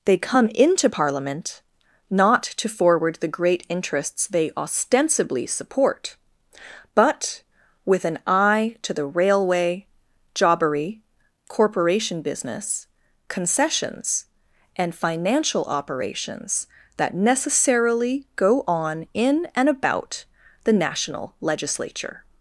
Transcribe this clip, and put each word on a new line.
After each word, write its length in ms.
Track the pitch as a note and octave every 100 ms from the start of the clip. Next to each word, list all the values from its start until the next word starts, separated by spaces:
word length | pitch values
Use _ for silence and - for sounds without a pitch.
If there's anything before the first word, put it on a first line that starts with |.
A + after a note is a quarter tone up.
They 120 | - F#3
come 320 | - C4 A3+
into 400 | - D4 F#4 -
parliament 720 | - D3 C#3 C#3 C#3+ - - _ _ _ _ _
not 340 | F#3+ G3 -
to 240 | - - G#3
forward 500 | - F3 E3+ E3 D#3+
the 80 | D#3+
great 380 | D3+ F3 F3+ -
interests 560 | F3 - C#3+ D#3 - -
they 260 | F3 D#3 -
ostensibly 880 | D3 - - B3 D#4 - F3+ B2+ -
support, 720 | - - - C4 - - - _ _ _ - - - _ -
but 480 | B3 - - - _ _ _ _ -
with 200 | F#3 E3+
an 140 | E3 -
eye 500 | F#3+ G3+ G#3+ A3 A3+
to 120 | -
the 120 | F3+ C#3+
railway 800 | D#3 F#3+ G3 F#3+ F3+ F3 F3+ _ _ _ _ _ -
jobbery, 640 | F3+ E3+ D#3+ D3 D#3 A3 _ _ _ _ _
corporation 760 | - G#3+ G3+ E3+ G3+ A3 E3+
business, 640 | D3 - B2+ A2+ - - - _ _ _ _
concessions 960 | - F3 - D#4 - - - - - - _ _ _ _ -
and 200 | F3 E3+
financial 680 | E3+ E3 F3+ C#4 D#4 F#3+ -
operations 1000 | C#3+ - C3 G#2 - - - - - - _ _ -
that 160 | D3
necessarily 1120 | E3+ G#3+ B3+ D4+ - - A#3+ A#3 A#3 A#3+ C4+ - -
go 280 | G3 C4 -
on 400 | E3+ D#3 D#3 D#3+
in 340 | G#3 B3+ D4 F4
and 120 | - C#4
about 580 | C4 C#3 F#2 - - - _ - _
the 80 | -
national 600 | G#3+ D3+ D3+ - - - _
legislature. 840 | D#3 D#3 D3 - - - - - _ _